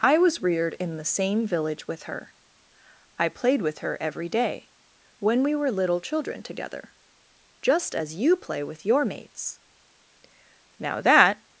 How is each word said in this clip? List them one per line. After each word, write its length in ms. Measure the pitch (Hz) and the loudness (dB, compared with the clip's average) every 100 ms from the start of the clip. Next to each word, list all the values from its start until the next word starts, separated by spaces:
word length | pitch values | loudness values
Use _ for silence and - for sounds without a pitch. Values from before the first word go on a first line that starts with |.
I 140 | 240 320 | 4 4
was 240 | 359 233 | 4 2
reared 320 | 180 165 165 - | -2 0 -2 -2
in 180 | 175 160 | -6 -4
the 80 | |
same 400 | 156 - 190 214 | -4 -2 0 0
village 420 | 226 170 156 156 - | 0 -2 -2 -4 -8
with 160 | 165 | -10
her. 300 | - - - _ _ _ _ _ - _ _ - | -8 -12 -12 _ _ _ _ _ -20 _ _ -4
I 100 | 165 | -2
played 320 | - 240 277 | 2 2 2
with 180 | 165 156 | 0 -2
her 200 | 165 151 | -6 -4
every 280 | 156 151 170 | -4 -4 -2
day, 420 | 214 233 113 - _ _ _ _ _ | 0 0 -4 -12 _ _ _ _ _
when 240 | 208 240 | 0 2
we 100 | 277 | 2
were 160 | 302 285 | 0 0
little 320 | 190 180 175 | 0 0 0
children 400 | - 311 262 - | 0 -4 -4 -8
together, 520 | - - - 65 - _ _ _ _ _ _ _ | -10 -10 -8 -10 -14 _ _ _ _ _ _ _
just 320 | - 330 - | 0 0 0
as 220 | - 156 | -6 -6
you 200 | 160 277 | 0 2
play 280 | 359 - 147 | 2 0 -6
with 220 | 147 156 | -6 -6
your 200 | 190 262 | 0 2
mates. 540 | 247 147 - - - - _ _ _ _ _ _ _ _ _ _ _ _ | 0 -4 -14 -10 -10 -12 _ _ _ _ _ _ _ _ _ _ _ _
Now 220 | 151 - | -6 0
that 420 | 196 294 185 214 _ _ | 6 8 8 4 _ _